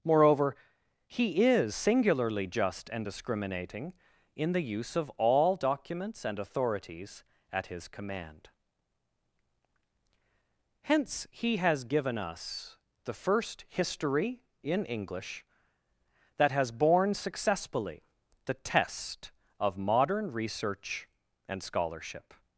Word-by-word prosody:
Moreover, 150 -3 +7 0.5
he 225 -4 +2
is 235 - +5
singularly 125 - +3
just 90 +1 -2
and 115 -1 -5
discriminating 100 - -5 0.4
in 155 +4 -1
the 180 - +2
use 115 -3 -5
of 165 -4 0
all 140 +11 +5
documents 170 +8 -3
and 105 -1 -3
authorities 100 -4 -4 0.3
at 95 0 -3
his 85 -2 -10
command. 90 -6 -10 2.3
Hence 295 -2 +1
he 235 -2 0
has 165 -7 +3
given 135 -1 0
us 85 -5 -7 0.3
the - - -5
first 205 +4 -1
history 175 - -1 0.2
in 180 +8 0
English 105 -6 -7 0.9
that 145 -1 +6
has 135 -3 +1
borne 175 - +5
successfully 195 +1 -2 0.4
the - - -2
test - - -1 0.3
of 100 -2 0
modern 140 - +2
research 100 -3 -4 0.4
and 95 -2 -6
scholarship. 80 -1 -5
135 Hz, 105 wpm, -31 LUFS, -, 2.3 s, Moreover